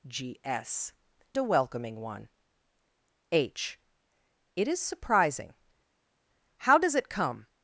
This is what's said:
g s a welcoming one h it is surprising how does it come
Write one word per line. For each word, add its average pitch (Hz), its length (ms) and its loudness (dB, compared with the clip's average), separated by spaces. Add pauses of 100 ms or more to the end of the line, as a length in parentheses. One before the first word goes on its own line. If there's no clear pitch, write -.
g 127 360 -10
s - 500 -6 (420)
a 269 80 2
welcoming 123 560 0
one 107 300 -10 (1000)
h - 480 -2 (760)
it 208 120 0
is 349 120 -2
surprising - 760 0 (1040)
how 277 200 6
does 320 160 2
it 285 140 0
come 123 380 -4 (160)